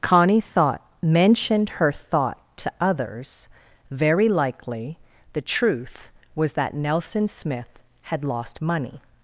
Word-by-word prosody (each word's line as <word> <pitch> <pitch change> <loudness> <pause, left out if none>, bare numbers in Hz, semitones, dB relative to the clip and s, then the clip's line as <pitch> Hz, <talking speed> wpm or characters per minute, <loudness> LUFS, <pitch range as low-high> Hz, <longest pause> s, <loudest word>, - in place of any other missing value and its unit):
Connie 180 +5 +6
thought, 165 -9 +1 0.2
mentioned 210 +5 +5
her 155 -4 +2
thought - - -2 0.2
to - - -5
others: 135 - -3 0.4
very 155 +10 +3
likely 130 - -2 0.4
the 150 - -3
truth 125 - -1 0.3
was 155 -2 0
that 145 -3 -2
Nelson 160 +8 -1
Smith 130 - -6 0.3
had 155 -3 -5
lost 120 -4 -5
money. 160 -6 -3
155 Hz, 115 wpm, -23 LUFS, 135-180 Hz, 0.4 s, Connie